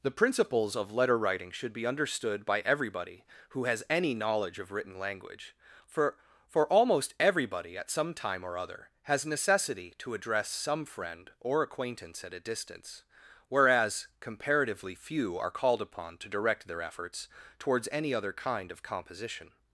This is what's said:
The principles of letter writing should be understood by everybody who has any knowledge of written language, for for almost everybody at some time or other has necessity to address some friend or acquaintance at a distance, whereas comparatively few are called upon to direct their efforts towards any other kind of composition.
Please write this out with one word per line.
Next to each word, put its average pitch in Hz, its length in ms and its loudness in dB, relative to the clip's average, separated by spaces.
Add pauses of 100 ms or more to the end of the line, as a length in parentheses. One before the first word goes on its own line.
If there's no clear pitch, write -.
The 135 80 2
principles 131 640 2
of 104 180 -2
letter 123 240 4
writing 92 340 0
should 117 220 -8
be 113 120 -6
understood 120 580 -2
by 104 180 2
everybody 98 640 -2 (260)
who 127 160 -4
has 117 240 0
any 160 260 2
knowledge 107 420 0
of 95 140 -10
written 95 260 -6
language, 95 580 -10 (300)
for - 320 0 (300)
for 151 200 4
almost 202 520 6
everybody 101 580 2
at - 140 -8
some 160 240 -2
time 92 280 -4
or 90 140 -6
other 90 320 -8 (140)
has 143 240 0
necessity 143 720 2
to 120 160 -6
address 107 340 0
some 151 360 -4
friend 87 440 -10 (100)
or 143 240 2
acquaintance 120 600 -8
at 90 100 -12
a 90 60 -12
distance, - 640 -10 (440)
whereas 127 600 6 (120)
comparatively 110 760 -2
few 110 420 -2
are 87 140 -2
called 120 320 2
upon 85 360 -10
to 107 120 -16
direct 104 360 0
their 85 160 -6
efforts 85 460 -10 (300)
towards 127 340 0
any 147 220 -2
other 101 180 -2
kind 98 400 -6
of 85 100 -14
composition. 92 680 -10 (220)